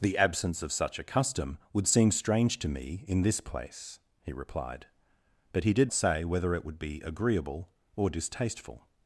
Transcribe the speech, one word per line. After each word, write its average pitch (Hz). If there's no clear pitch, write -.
"The 98
absence 95
of 76
such -
a -
custom 76
would 101
seem 113
strange 113
to -
me 71
in 92
this 107
place," -
he -
replied, 65
but 87
he 104
did 127
say 82
whether 87
it 82
would 78
be 76
agreeable 82
or 98
distasteful. -